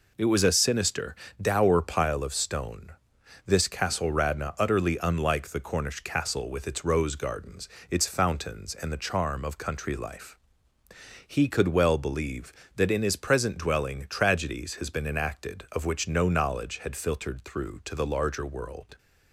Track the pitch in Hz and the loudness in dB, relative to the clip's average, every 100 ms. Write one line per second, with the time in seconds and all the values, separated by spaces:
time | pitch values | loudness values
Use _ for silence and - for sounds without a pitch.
0 | _ - 110 110 95 - - 117 101 - | _ 0 4 6 6 6 2 2 0 -2
1 | - - - - 92 101 104 87 82 - | -8 -10 -18 -4 0 4 6 6 4 0
2 | 78 73 69 - - 78 58 55 82 - | 0 0 -2 -4 -2 -4 -4 -10 -16 -20
3 | _ _ _ - - 92 - - 90 - | _ _ _ -18 2 4 4 0 -2 0
4 | 82 76 76 73 71 - 107 104 87 85 | 0 2 2 0 -4 -2 2 4 4 2
5 | 85 82 78 76 - 71 - 87 71 - | 2 2 2 0 -2 -8 -4 -4 -4 -8
6 | - - - - 62 67 - - 85 82 | -6 -4 -2 -4 -4 -6 -6 -4 2 2
7 | 78 71 67 60 - - - - - 90 | 2 -2 -6 -6 -10 -16 -16 -16 -4 0
8 | - - 92 76 - 55 50 - 78 76 | 0 2 2 2 -6 -10 -12 -8 -6 -6
9 | - 95 78 67 76 - - 78 - 69 | -2 0 0 -2 -6 -6 -8 -6 -6 -6
10 | 57 - - - _ _ _ _ _ - | -8 -12 -18 -20 _ _ _ _ _ -20
11 | - - - - 143 - 92 85 85 80 | -20 -20 -4 2 2 4 4 6 6 4
12 | 69 71 73 64 - - - - 95 107 | 0 -2 -4 -6 -12 -20 -16 0 2 2
13 | 107 - - 135 120 - 82 78 69 67 | 0 -2 2 2 2 -2 0 0 0 -6
14 | 69 - 101 90 71 60 - - - 80 | -10 2 4 4 0 -6 -8 -8 -6 -4
15 | 76 76 76 - - - - - 82 80 | -2 -2 -2 -4 -12 -12 -6 -4 -2 -2
16 | - 82 90 82 71 62 58 - - 67 | 0 2 4 4 2 -2 -6 -8 -8 -4
17 | 85 73 - 65 - 73 60 - - 78 | -4 -4 -6 -8 -8 -6 -6 -8 -10 -4
18 | 73 71 76 71 71 65 58 - - - | -2 0 -2 -4 -8 -8 -10 -12 -16 -20
19 | _ _ _ | _ _ _